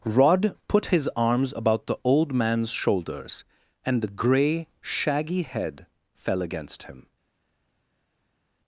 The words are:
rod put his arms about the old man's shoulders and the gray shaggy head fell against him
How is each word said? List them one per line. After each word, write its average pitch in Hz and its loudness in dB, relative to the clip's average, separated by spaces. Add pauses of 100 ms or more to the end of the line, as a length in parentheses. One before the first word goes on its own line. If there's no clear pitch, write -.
rod 156 4 (120)
put 208 2
his 143 0
arms 120 2
about 110 0
the - -4
old 143 2
man's 113 0
shoulders 85 -2 (400)
and 127 0
the 107 -2
gray 135 0 (120)
shaggy 156 -4
head 87 -6 (280)
fell 95 -2
against 82 -8
him 65 -18 (1600)